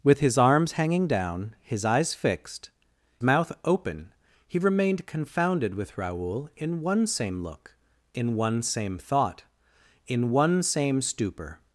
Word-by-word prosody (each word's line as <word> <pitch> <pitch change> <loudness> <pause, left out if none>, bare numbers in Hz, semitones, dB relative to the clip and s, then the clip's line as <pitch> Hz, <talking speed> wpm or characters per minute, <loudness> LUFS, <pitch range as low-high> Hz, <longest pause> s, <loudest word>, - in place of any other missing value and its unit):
With 140 0 +7
his 140 -6 +3
arms 145 +6 +6
hanging 170 +3 +1
down, 95 - -3
his 110 -5 -5
eyes 145 +9 +2
fixed, - - -4 0.5
mouth 140 +7 +3
open, 100 - -1 0.4
he 180 - -1
remained 195 -1 +2
confounded 155 - -1
with 100 -1 -8
Raoul 90 +8 -5
in 165 +2 -4
one 195 +7 +2
same 95 - -2
look, 80 -4 -14 0.4
in 120 -2 -2
one 110 +1 0
same 110 -5 -2
thought, 135 -2 -1 0.6
in 120 -1 0
one 155 +8 +4
same 140 -6 +1
stupor. 125 -8 -4
135 Hz, 140 wpm, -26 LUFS, 110-165 Hz, 0.6 s, With